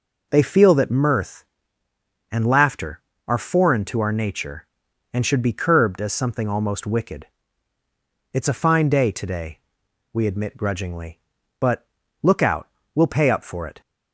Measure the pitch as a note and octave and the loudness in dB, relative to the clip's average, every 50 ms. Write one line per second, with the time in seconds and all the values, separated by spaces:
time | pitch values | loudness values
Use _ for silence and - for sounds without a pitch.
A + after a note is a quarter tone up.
0 | _ _ _ _ _ _ - D3 C#3 - - F#3+ G3+ G3 E3 C3+ - - A#2 C3+ | _ _ _ _ _ _ 2 2 2 4 4 6 6 6 6 4 2 0 0 0
1 | C#3+ D3 C#3 G#2 F2+ - - - _ _ _ _ _ _ _ _ _ _ _ _ | 2 2 0 0 -2 -6 -12 -20 _ _ _ _ _ _ _ _ _ _ _ _
2 | _ _ _ _ _ _ - A#2 A2 A#2 C3 C#3 D3 C#3 - - - D#2 D#2+ _ | _ _ _ _ _ _ -4 -2 0 2 4 4 4 2 0 -8 -10 -10 -10 _
3 | _ _ _ _ _ - A#2+ B2 - - - F3+ F#3 E3+ C3 A2 G2 - - A2+ | _ _ _ _ _ -4 -4 -4 -2 -2 0 2 4 4 2 0 -2 -2 -2 -2
4 | G#2+ G#2+ A2 A2 A2 G2+ F#2+ - - D2 C#2+ D#2 _ _ _ _ _ _ _ _ | 0 0 0 -2 -2 -4 -6 -8 -10 -10 -12 -14 _ _ _ _ _ _ _ _
5 | _ _ - B2 A#2 - C#3+ C3 A#2 B2 G#2+ - - F3 E3 D#3 A#2+ G2+ F#2 - | _ _ -4 -4 0 0 0 0 0 -2 -2 -2 0 2 4 4 4 2 0 -4
6 | G#2 G#2 - - C3 A#2+ A2+ - A2 G#2 G2+ G#2+ G#2+ G#2 G2+ - - G#2 G#2+ A#2 | -6 -6 -4 -4 -4 -4 -4 -4 -4 -2 -2 -2 -2 -2 -4 -4 -4 -4 -4 -4
7 | A2 - D#2+ C#2+ - _ _ _ _ _ _ _ _ _ _ _ _ _ _ _ | -4 -6 -14 -14 -14 _ _ _ _ _ _ _ _ _ _ _ _ _ _ _
8 | _ _ _ _ _ _ - C3+ - D3 C3 - - E3 D#3+ D#3+ D#3 C#3+ C#3+ C#3 | _ _ _ _ _ _ -6 -4 -2 -2 -4 0 2 2 2 2 2 2 2 2
9 | C3 A2 F#2+ - - F2+ F#2 F2 E2 D#2+ D2+ _ _ _ _ _ _ _ _ _ | 2 0 -2 -4 -8 -6 -6 -8 -8 -10 -14 _ _ _ _ _ _ _ _ _
10 | _ _ - A2+ A2+ G#2 F#2 G#2 G#2 G#2 _ - G#2+ G2+ G2 F2+ G2 F2+ F2 E2+ | _ _ -4 -2 -2 -2 -2 -2 -6 -6 _ -4 -4 -4 -4 -4 -6 -8 -8 -10
11 | E2 E2 E2 _ _ _ _ _ _ _ _ _ C3 B2 A#2 - _ _ _ _ | -12 -12 -14 _ _ _ _ _ _ _ _ _ 0 0 0 -2 _ _ _ _
12 | _ _ _ _ - E3+ F#3+ - E3 G#2+ D#2+ D2+ - _ _ _ _ _ _ D3 | _ _ _ _ 2 2 2 2 2 0 0 -4 -8 _ _ _ _ _ _ 0
13 | - - - D3+ D#3 C3 A2 - - - - F2 E2+ D#2 - - _ _ _ _ | 0 2 2 2 2 2 2 0 -4 -10 -10 -10 -10 -10 -12 -18 _ _ _ _
14 | _ _ | _ _